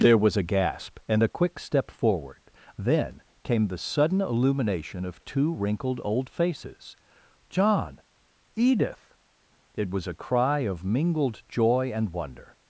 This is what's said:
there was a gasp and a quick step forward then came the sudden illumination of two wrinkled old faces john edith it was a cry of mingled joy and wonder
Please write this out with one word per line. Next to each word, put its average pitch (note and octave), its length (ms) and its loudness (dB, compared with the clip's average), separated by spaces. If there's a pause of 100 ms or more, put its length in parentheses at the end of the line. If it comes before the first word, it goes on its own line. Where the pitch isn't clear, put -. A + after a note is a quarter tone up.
there A#2 160 8
was G#2 180 4
a G#2 60 2
gasp F2 680 -2
and A2 160 4
a - 100 -2
quick - 240 -2
step - 320 -2
forward E2 600 -2 (260)
then A2 440 -2 (220)
came A2 240 2
the F2+ 180 -6
sudden D#3+ 360 0
illumination A#2+ 840 0
of - 200 -10
two D3 280 0
wrinkled C3+ 540 -2
old A#2 240 -2
faces - 680 -6 (520)
john F3 540 0 (540)
edith A3 580 0 (600)
it G#2 160 -2
was F#2 160 -2
a F2 140 -8
cry B2+ 480 0
of F2 160 -6
mingled C#3 640 0
joy B2 460 2
and A2 180 -2
wonder D2 460 -10 (120)